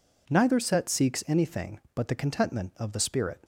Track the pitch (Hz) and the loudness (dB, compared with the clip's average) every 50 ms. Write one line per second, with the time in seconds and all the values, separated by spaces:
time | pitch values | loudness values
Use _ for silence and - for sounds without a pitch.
0 | _ _ _ _ _ - 139 185 240 254 262 240 - - - 180 - - - - | _ _ _ _ _ 2 4 4 6 6 4 2 2 2 0 0 0 -2 0 2
1 | 147 131 123 - - - 156 170 165 - - - 87 92 101 - _ _ _ - | 2 2 2 -2 -4 0 2 2 2 0 -2 -8 -8 -8 -12 -16 _ _ _ -6
2 | 120 - 120 - - 143 - - 226 - - 113 92 95 _ - 117 107 107 107 | -2 -2 -2 -2 -2 -4 0 0 0 0 0 -6 -6 -6 _ -8 -8 -6 -4 -4
3 | - - - 135 107 85 73 - - | -4 -2 -2 -2 -2 -2 -6 -8 -16